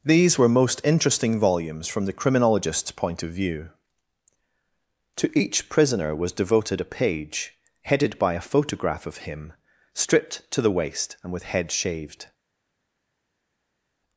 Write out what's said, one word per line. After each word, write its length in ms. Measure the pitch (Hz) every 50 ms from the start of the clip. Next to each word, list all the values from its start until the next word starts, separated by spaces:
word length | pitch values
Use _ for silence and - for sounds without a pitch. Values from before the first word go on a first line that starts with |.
| _
These 360 | 143 160 170 180 175 - -
were 100 | 123 117
most 320 | 120 127 131 120 - - -
interesting 560 | 143 160 160 - 143 - - - 113 113 107
volumes 480 | 107 98 90 87 82 80 78 78 85
from 180 | - - 110 98
the 80 | 98 92
criminologist's 800 | - - 139 131 127 123 113 110 98 87 82 78 - - -
point 300 | - - 101 90 85 -
of 100 | 87 82
view. 380 | 85 92 98 90 82 76 80 82 _ _ _ _ _ _ _ _ _ _ _ _ _ _ _ _ _ _ _ _ _ _ _ _ _ _ _ _ _
To 120 | - - - -
each 320 | 147 135 - - - - _
prisoner 460 | - 156 151 135 123 101 78 78 78
was 160 | 76 87 90
devoted 500 | - - 98 87 113 110 107 - 98 87
a 40 | 87
page, 720 | - - - - 101 85 78 76 76 - - - - _ _ _ - _ _ _
headed 340 | - 143 139 147 113 -
by 160 | - 101 92 -
a 80 | 87
photograph 640 | - - - 143 143 - 107 90 95 85 78 76 -
of 120 | 80 -
him, 360 | - - 85 76 76 76 80 - _ _ _ _ _ _ _ _
stripped 560 | - - - - - - - - - _ _
to 100 | - -
the 100 | 120 107
waist 460 | 95 90 80 71 - - - - - _
and 100 | - 90
with 120 | 90 87
head 280 | - - - 92 87 80
shaved. 580 | - - - 95 85 80 76 73 - _ - _ _ _ _ _ _ _ _ _ _ _ _ _ _ _ _ _ _ _ _ _ _ _ _ _ _ _ _ _ _ _ _ _ _ _ _ _ _